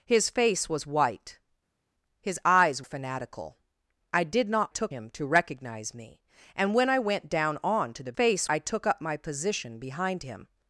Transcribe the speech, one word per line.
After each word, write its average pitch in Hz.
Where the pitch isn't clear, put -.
His 226
face 233
was 156
white, 143
his 185
eyes 170
fanatical. 131
I 175
did 202
not 214
took -
him 113
to 147
recognize 131
me, 113
and 202
when 254
I 262
went 202
down 156
on 175
to 135
the 123
face 220
I 151
took -
up -
my 151
position 143
behind 170
him. 113